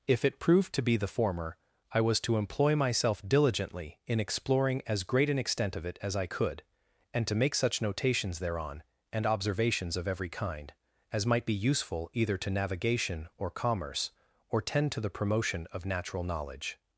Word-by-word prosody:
If 130 -1 +4
it 140 - +2
proved 180 +3 +5
to 140 - +1
be 120 -2 +3
the 100 -2 -2
former, 90 -7 -2 0.3
I 115 - +3
was 115 -1 +4
to 115 -2 +2
employ 145 +9 +3
myself 120 -6 +2
diligently 100 - +2
in 115 -2 +1
exploring 130 +5 +1
as 105 -4 0
great 130 +8 +3
an 145 - +2
extent 100 -6 0
of 80 - -6
it 90 - -7
as 100 0 -3
I 95 -2 -1
could, 90 - -3 0.5
and 120 -2 0
to 105 - 0
make 130 +6 +2
such 125 -4 +2
notations 105 -3 0
thereon, 80 -4 -5 0.3
and 110 0 -1
observations 105 -3 +1
of 90 - -4
every 95 -1 -2
kind, 80 -7 -6 0.4
as 110 -1 0
might 120 0 +3
be 110 - +1
useful 100 - 0
either 115 -4 +1
to 100 - -4
navigation 95 -3 -1
or 100 -3 -4
commerce, 115 0 -1 0.4
or - - +2
tend 145 0 0
to - - -3
the 105 -2 -3
promotion 105 -4 -1
of 95 0 -8
natural 90 -1 -3
knowledge. 85 -4 -5
105 Hz, 185 wpm, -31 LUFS, 90-120 Hz, 0.5 s, proved